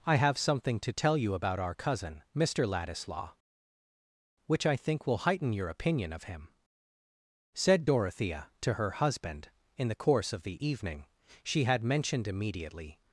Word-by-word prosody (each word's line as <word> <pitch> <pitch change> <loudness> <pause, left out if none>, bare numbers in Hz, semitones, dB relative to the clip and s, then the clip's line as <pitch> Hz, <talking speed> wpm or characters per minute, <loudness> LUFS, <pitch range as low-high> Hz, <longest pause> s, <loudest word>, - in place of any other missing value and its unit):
"I 160 -2 +5
have 145 -1 +5
something 130 -7 +1
to 95 - -4
tell 155 -1 +3
you 110 -10 +1
about 95 0 -1
our 90 -1 -3
cousin 95 - -4
Mister 155 -2 +2
Ladislaw, 85 -5 -5 1.1
which 160 +1 +1
I 145 -4 +4
think 155 +3 -2
will 120 -4 +2
heighten 175 -9 +1
your 95 -4 -2
opinion 105 - -1
of 80 - -11
him," 85 -2 -13 1.0
said 185 -4 +5
Dorothea 125 - 0
to - - +1
her - - -1
husband 85 - -2 0.3
in 125 - -1
the 110 - -3
course 150 -1 +3
of 110 -8 -7
the 95 +9 -8
evening. 100 - -4 0.4
She 150 -4 +1
had 130 -2 +3
mentioned 135 -2 0
immediately 85 -6 -6
115 Hz, 160 wpm, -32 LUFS, 90-145 Hz, 1.1 s, I